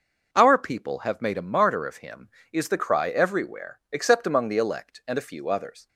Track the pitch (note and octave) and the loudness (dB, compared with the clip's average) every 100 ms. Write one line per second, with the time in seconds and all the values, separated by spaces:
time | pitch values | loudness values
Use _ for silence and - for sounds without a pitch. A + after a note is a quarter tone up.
0 | _ _ _ F#3 B3 C4+ - A#2 C#2+ C#2 | _ _ _ 6 6 6 2 -8 -6 -4
1 | A2+ G#2 A2 F#2+ F2+ B2+ G#3 G#2+ C#2+ - | -4 -2 -2 -4 -2 2 2 2 -6 -10
2 | - B1+ - _ _ D#3+ - F#3 - D#2+ | -18 -18 -20 _ _ -6 -2 -4 0 0
3 | D#2 - F3+ G3 E2+ G1+ G1+ - _ D3 | 0 0 0 -2 -6 -12 -16 -18 _ -6
4 | - A#3 - C#3 A2+ G#2 A2+ C#2+ - - | 2 2 4 0 0 0 0 -4 -10 -18
5 | - C#3 - D#2 C#2+ G2 - - _ | -8 -8 -8 -10 -4 -4 -4 -16 _